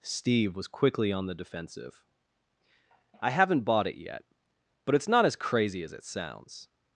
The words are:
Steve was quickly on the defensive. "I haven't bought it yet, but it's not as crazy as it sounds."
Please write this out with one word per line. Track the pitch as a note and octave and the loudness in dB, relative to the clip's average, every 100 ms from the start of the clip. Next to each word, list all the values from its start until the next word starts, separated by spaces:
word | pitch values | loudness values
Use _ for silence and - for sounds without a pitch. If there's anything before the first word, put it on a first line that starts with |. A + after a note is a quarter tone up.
Steve | - - - A#2+ G#2 | -8 -4 2 2 2
was | F#2 - | -4 -12
quickly | - C3+ - G#2 | 2 2 2 0
on | F#2+ F#2+ | 0 -4
the | |
defensive. | F2+ F2+ E2+ E2 - B1 _ _ _ _ _ _ _ _ _ _ _ _ - | -8 -10 -10 -10 -12 -16 _ _ _ _ _ _ _ _ _ _ _ _ -6
"I | A#2 | -2
haven't | C#3 F#3 D#3+ | 2 4 4
bought | G#2+ A2 F#2+ | 4 2 2
it | |
yet, | - E2 - _ _ _ _ _ _ | -6 -12 -12 _ _ _ _ _ _
but | - | 2
it's | C#3 E3 | 2 4
not | A#3+ | 4
as | G3 | 4
crazy | - - A#2 G#2+ F#2 | 2 -2 2 0 -2
as | D#2+ | -8
it | - | -12
sounds." | - G2+ D#2+ G#1+ - - - _ _ | -10 -8 -8 -10 -16 -20 -20 _ _